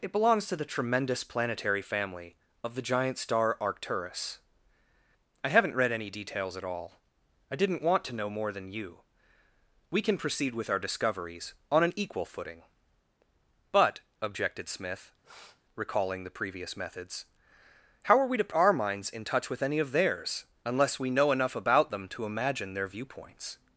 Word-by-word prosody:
It 195 - -6
belongs 215 0 +4
to 185 - 0
the 150 -3 -5
tremendous 125 -2 0
planetary 115 -4 -1
family 90 -4 -4 0.3
of 115 - -6
the 130 - -5
giant 130 +1 0
star 115 -1 +2
Arcturus. - - -3 1.0
I - - +1
haven't - - +6
read 125 -1 +4
any 110 -3 -3
details 95 -2 -6
at 95 - -9
all; 90 -2 -7 0.6
I - - -2
didn't 185 -5 +1
want 180 +3 +4
to 125 - -6
know 105 -2 -3
more 105 0 -3
than 95 -1 -11
you. 95 -6 -9 0.9
We 190 +5 +3
can 215 -3 +2
proceed 140 -5 +1
with 115 -2 -4
our 95 - +3
discoveries 85 -6 -2 0.2
on 155 +3 +7
an 170 0 +3
equal 205 -3 -4
footing." 85 0 -11 1.1
"But," - - +6 0.2
objected - - -3
Smith, - - -4 0.6
recalling 95 -1 -2
the 90 - -12
previous 95 -2 -5
methods, 90 +1 -6 0.8
"how - - +9
are 270 - +3
we 255 -2 -1
to 210 - -1
our 205 - +7
minds 100 - -1
in 110 -1 -10
touch 130 +4 0
with 130 - -5
any 140 +3 0
of 145 -5 0
theirs, - - +1 0.2
unless 130 +3 +3
we 130 -1 -2
know 140 +3 +5
enough 130 -1 +2
about 150 - +5
them 100 -2 -6
to 115 - -7
imagine 110 -1 -2
their 95 0 -3
viewpoints?" 115 +8 -9
115 Hz, 165 wpm, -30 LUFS, 100-140 Hz, 1.1 s, how